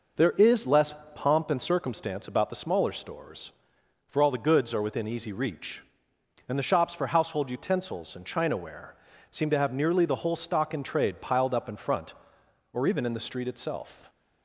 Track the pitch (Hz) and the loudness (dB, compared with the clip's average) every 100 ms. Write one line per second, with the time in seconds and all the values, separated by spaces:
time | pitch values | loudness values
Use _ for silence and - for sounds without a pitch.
0 | _ - 165 - 220 233 131 147 151 - | _ 2 2 6 6 6 4 4 4 -4
1 | - - 143 156 156 135 - 175 131 113 | -18 -2 2 2 2 -4 0 0 0 -6
2 | 107 95 - 104 107 95 165 196 127 - | -6 -6 -2 0 0 -4 -2 0 0 -4
3 | - 73 73 80 - _ _ _ _ _ | -12 -14 -14 -14 -16 _ _ _ _ _
4 | _ 139 147 127 127 156 123 113 107 120 | _ 2 4 4 4 4 4 -2 0 -2
5 | 107 120 110 98 127 82 - - - _ | -4 -4 -6 -4 -4 -4 -12 -12 -18 _
6 | _ _ _ - - 139 131 180 170 - | _ _ _ -20 -6 -4 2 2 2 0
7 | 131 165 156 151 135 127 - 185 185 90 | 2 2 2 -2 -2 -6 -2 -2 -2 -8
8 | 80 92 90 - 165 104 80 - - - | -8 -14 -6 -2 0 0 -4 -12 -16 -20
9 | _ - _ - 156 147 143 131 156 180 | _ -20 _ -4 0 2 2 2 2 4
10 | 165 131 170 170 - 165 156 147 135 156 | 2 2 0 -4 -2 0 0 -4 -2 0
11 | 113 87 - 127 131 120 - 104 - 113 | 0 0 0 2 2 0 -2 -8 -2 -2
12 | 82 - - _ _ _ _ 120 147 180 | -2 -20 -20 _ _ _ _ -2 0 0
13 | 123 117 - 127 123 123 - 107 - - | -2 -4 -6 -4 -6 -4 -6 -8 -10 -18
14 | - _ _ _ | -20 _ _ _